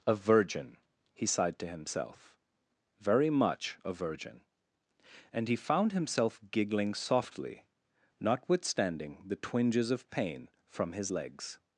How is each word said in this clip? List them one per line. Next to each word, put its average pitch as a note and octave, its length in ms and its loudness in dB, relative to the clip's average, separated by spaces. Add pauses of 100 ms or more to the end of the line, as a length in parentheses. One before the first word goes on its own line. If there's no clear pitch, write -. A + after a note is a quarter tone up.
"A A2+ 80 4
virgin," G2 600 2 (360)
he - 140 -4
sighed F2 320 0
to F2+ 80 -6
himself, - 680 -8 (640)
"very A#2 320 4
much C3 560 0
a F#2+ 80 -4
virgin," - 480 -8 (880)
and A2+ 160 -4
he A#2+ 80 2
found F#3 360 0
himself D3 580 0
giggling G#2 460 0
softly, - 720 -2 (540)
notwithstanding G#2 1080 0
the G2 80 -2
twinges A#2+ 560 2
of - 180 -4
pain D#2+ 400 -4 (160)
from E2+ 280 -4
his G2 180 -4
legs. C#2+ 500 -6 (180)